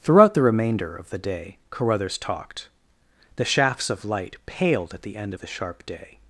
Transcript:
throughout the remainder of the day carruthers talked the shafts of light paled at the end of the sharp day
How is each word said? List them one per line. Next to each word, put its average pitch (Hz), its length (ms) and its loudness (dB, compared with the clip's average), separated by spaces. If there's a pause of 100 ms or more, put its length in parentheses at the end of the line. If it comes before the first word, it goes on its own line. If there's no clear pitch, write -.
throughout 202 300 8
the 151 80 2
remainder 110 540 2
of 85 160 -14
the 98 80 -6
day 92 400 -8 (100)
carruthers 107 480 0
talked - 520 -8 (680)
the 120 100 -2
shafts 135 460 0
of 98 120 -4
light 104 320 -6 (120)
paled 123 480 -2
at - 80 -16
the 101 120 -12
end 101 200 -8
of 90 100 -10
the 98 60 -14
sharp - 400 -10
day - 320 -14 (120)